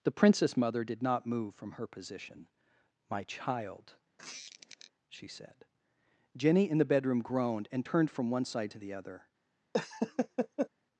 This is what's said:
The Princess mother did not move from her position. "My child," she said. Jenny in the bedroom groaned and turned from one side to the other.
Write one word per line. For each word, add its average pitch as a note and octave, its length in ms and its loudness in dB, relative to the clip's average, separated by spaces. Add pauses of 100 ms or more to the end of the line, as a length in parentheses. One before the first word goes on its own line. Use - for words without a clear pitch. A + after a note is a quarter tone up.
The C#3+ 80 2
Princess G3 460 6
mother A#2 260 0
did A2+ 200 -6
not B2+ 220 0
move A#2 280 -4
from G#2 200 -14
her A2+ 140 -8
position. F2+ 600 -14 (600)
"My G2+ 140 -6
child," A2+ 720 -8 (1120)
she - 180 -16
said. - 380 -18 (720)
Jenny E3 320 6
in D#3 80 2
the D3+ 80 6
bedroom C3 360 2
groaned A#2+ 500 -2
and B2+ 140 -4
turned D#3+ 280 2
from A#2+ 200 -2
one B2+ 140 0
side A2 260 -6
to A2+ 80 -16
the G2 140 -12
other. F#2 340 -12 (1700)